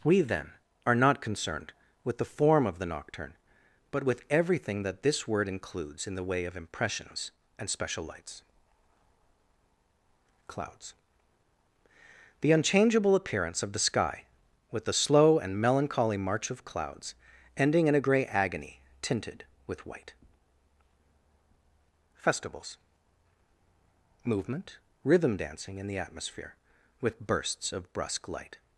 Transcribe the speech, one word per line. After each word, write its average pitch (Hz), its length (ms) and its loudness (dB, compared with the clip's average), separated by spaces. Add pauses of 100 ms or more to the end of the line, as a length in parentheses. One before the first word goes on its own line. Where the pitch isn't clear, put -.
We, 185 180 6
then, 95 300 -2 (360)
are 120 80 6
not 131 260 6
concerned 80 520 -6 (320)
with 123 140 -4
the 120 60 0
form 151 420 4
of 87 120 -4
the 92 60 -4
nocturne, 76 480 -8 (580)
but 139 140 -2
with 123 240 0
everything 151 540 2
that 95 200 -4
this 147 240 0
word 104 220 0
includes 87 580 -8
in 98 80 -8
the 92 80 -6
way 90 220 -2
of 87 100 -8
impressions - 760 -6 (260)
and - 100 -8
special 85 360 -6
lights. - 380 -16 (2000)
"Clouds: - 480 -12 (1400)
The 147 140 4
unchangeable 202 640 4
appearance 90 440 -2
of 101 120 -6
the 92 60 -6
sky, - 460 -2 (460)
with 113 140 -6
the 98 80 -2
slow 156 460 6
and 98 220 -4
melancholy 123 560 2
march 98 320 -2
of 127 140 -10
clouds - 520 -10 (420)
ending 156 320 4
in 147 60 4
a 147 60 6
gray 135 240 4
agony 92 560 -2 (200)
tinted - 440 -6 (220)
with - 180 -10
white. - 280 -16 (2000)
"Festivals: - 600 -4 (1500)
Movement, 117 560 -4 (240)
rhythm 143 340 4
dancing 82 400 -10
in 98 100 -8
the 98 120 -4
atmosphere, - 560 -10 (460)
with - 180 -2
bursts - 540 -4
of 92 200 -10
brusque - 360 -6
light. - 300 -12 (180)